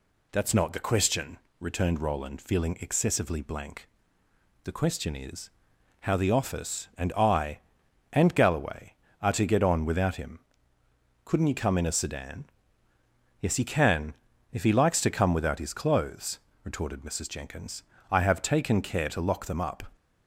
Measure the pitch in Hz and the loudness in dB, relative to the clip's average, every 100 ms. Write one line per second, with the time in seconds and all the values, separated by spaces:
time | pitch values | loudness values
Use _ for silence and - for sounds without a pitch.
0 | _ _ _ 101 - 107 82 - - 110 | _ _ _ -4 2 2 2 -4 0 2
1 | - 87 73 85 _ _ 85 - 90 80 | 2 0 -6 -14 _ _ -8 0 0 2
2 | 76 73 67 71 - 92 82 90 85 - | -2 -4 -6 -12 -2 0 0 -4 -6 -2
3 | 110 - 78 80 71 76 71 - - _ | -2 -2 -4 -6 -6 -8 -8 -14 -20 _
4 | _ _ _ _ _ _ - - 165 - | _ _ _ _ _ _ -12 -2 -2 -2
5 | - 69 65 - - _ _ _ _ _ | -6 -6 -10 -12 -16 _ _ _ _ _
6 | - 95 95 123 127 - - - - - | -2 2 4 2 0 -8 -8 -10 -12 -4
7 | 87 98 110 85 76 76 _ _ _ _ | -4 2 4 4 0 -8 _ _ _ _
8 | _ 139 170 - 104 80 69 - - _ | _ 2 4 6 4 4 -6 -12 -18 _
9 | _ _ 101 101 98 104 95 82 78 82 | _ _ 0 2 2 4 4 4 2 2
10 | 95 - 71 82 _ _ _ _ _ _ | 0 -2 -12 -14 _ _ _ _ _ _
11 | _ _ - 160 160 131 107 92 85 - | _ _ -2 2 2 2 2 2 2 0
12 | 80 71 65 87 143 _ _ _ _ _ | -4 -6 -10 -14 -16 _ _ _ _ _
13 | _ _ _ _ 92 - 117 156 139 80 | _ _ _ _ -2 -2 -2 4 4 4
14 | 76 - _ _ _ 113 110 107 160 - | -2 -12 _ _ _ 0 4 6 4 2
15 | 101 - 95 82 80 73 73 - 151 135 | -2 2 4 4 0 -2 -8 -6 0 0
16 | 71 - - - _ _ - - 76 67 | 0 -8 -12 -12 _ _ -12 -8 -8 -8
17 | 73 - - 71 73 85 85 - _ _ | -10 -10 -10 -10 -12 -14 -12 -14 _ _
18 | _ 95 95 92 - 151 - 104 - 90 | _ 2 4 2 2 0 2 0 2 -4
19 | 76 - 87 90 - 87 85 - - _ | -2 -2 -2 -2 -4 -4 -4 -8 -16 _
20 | _ _ | _ _